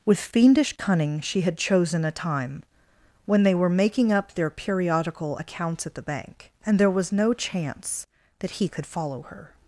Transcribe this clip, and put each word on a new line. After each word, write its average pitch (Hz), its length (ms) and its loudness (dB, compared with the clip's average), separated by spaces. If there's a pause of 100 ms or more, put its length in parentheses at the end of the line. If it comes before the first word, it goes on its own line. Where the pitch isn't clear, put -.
With 208 140 4
fiendish 254 580 4
cunning 156 440 0
she - 200 -4
had 165 160 -2
chosen 175 460 2
a 156 80 -2
time 143 520 -6 (640)
when 202 180 4
they 196 100 4
were 180 160 2
making 214 420 2
up 202 220 -2
their 165 160 -2
periodical 165 880 -2
accounts 165 460 -8
at 151 100 -12
the 127 60 -12
bank - 500 -12 (140)
and 208 140 2
there 202 120 6
was 185 200 -2
no 214 220 0
chance - 720 -6 (320)
that 190 120 -8
he 180 180 -2
could - 180 -8
follow 143 360 -8
her. - 300 -18 (160)